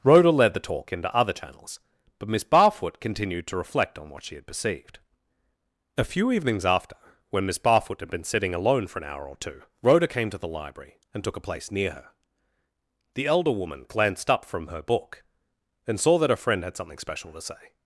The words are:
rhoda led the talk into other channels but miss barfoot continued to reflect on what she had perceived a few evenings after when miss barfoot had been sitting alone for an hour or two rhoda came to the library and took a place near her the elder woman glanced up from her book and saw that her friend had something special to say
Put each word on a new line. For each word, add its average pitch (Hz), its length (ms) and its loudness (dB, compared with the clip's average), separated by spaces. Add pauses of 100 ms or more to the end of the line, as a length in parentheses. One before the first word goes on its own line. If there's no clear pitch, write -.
rhoda 170 280 8
led 123 240 6
the - 40 -2
talk - 320 -8
into 90 240 -4
other 120 180 2
channels - 460 -14 (380)
but 101 120 -10
miss 107 140 0
barfoot 175 560 4
continued 101 480 -6
to 95 100 -6
reflect - 420 -4
on 76 100 -16
what 71 140 -16
she - 120 -14
had 69 120 -18
perceived - 500 -8 (1000)
a 131 60 0
few 220 280 -2
evenings 123 340 0
after 90 300 0 (340)
when 98 160 0
miss 92 140 -4
barfoot 113 400 2
had - 100 -12
been 85 140 -6
sitting 98 300 -2
alone 104 340 0
for - 120 -10
an 76 60 -10
hour 71 220 -10
or 69 80 -14
two - 260 -12 (220)
rhoda 160 240 6
came 113 240 -4
to 98 80 -10
the - 80 -8
library 71 500 -12 (160)
and 104 100 -8
took 95 140 -6
a - 40 -8
place - 300 -8
near 98 200 -2
her 71 140 -16 (1080)
the 139 140 -4
elder 156 240 2
woman 80 360 -6
glanced 107 420 0
up 131 140 2
from 82 240 -8
her 80 140 -10
book - 420 -2 (640)
and 110 120 -4
saw 170 180 4
that 156 120 2
her 120 60 4
friend 101 280 -2
had 87 140 -10
something 78 220 -12
special 80 340 -10
to 80 80 -14
say - 320 -16 (120)